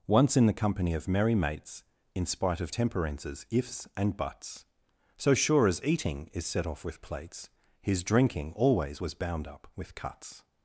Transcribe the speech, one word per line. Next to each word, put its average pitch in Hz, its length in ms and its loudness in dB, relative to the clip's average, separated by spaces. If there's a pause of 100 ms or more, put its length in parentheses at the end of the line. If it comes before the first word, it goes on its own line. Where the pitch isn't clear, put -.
Once 123 280 6
in 123 100 8
the 107 80 6
company 92 400 0
of 78 140 -4
merry 107 280 2
mates, 78 480 -2 (300)
In 90 120 -2
spite 87 340 -2
of 82 120 -4
Temperance's 76 800 -4
if's - 440 -4
and 101 220 0
buts, - 480 -10 (520)
So 139 160 2
sure 139 340 4
as 87 160 0
Eating 80 500 -4
is 82 120 -6
set 85 200 -4
off 80 180 -8
with 85 180 -10
plates, - 480 -12 (320)
His 95 220 -2
Drinking 104 520 2
always 101 460 2
was 85 140 -4
bound 85 340 -4
up 71 280 -18
with - 200 -12
cuts! - 500 -12 (180)